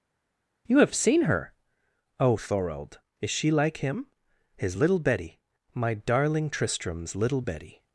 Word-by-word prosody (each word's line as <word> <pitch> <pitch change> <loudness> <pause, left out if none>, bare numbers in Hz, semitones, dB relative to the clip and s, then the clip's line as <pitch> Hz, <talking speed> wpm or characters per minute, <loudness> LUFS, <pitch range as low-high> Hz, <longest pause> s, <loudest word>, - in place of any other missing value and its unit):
"You 255 +4 +5
have - - +7
seen 335 +1 +5
her! - - 0 0.7
Oh, 125 -5 +4
Thorold, 90 -8 -5 0.2
is - - -4
she 155 - +1
like 155 +1 +2
him? 145 - -4 0.5
His 95 -2 -4
little 165 - +3
Betty! 100 - -1 0.3
My 115 -2 -2
darling 145 +8 +1
Tristram's 90 - -4
little 120 +7 0
Betty!" 95 -11 -9
125 Hz, 135 wpm, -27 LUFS, 95-155 Hz, 0.7 s, have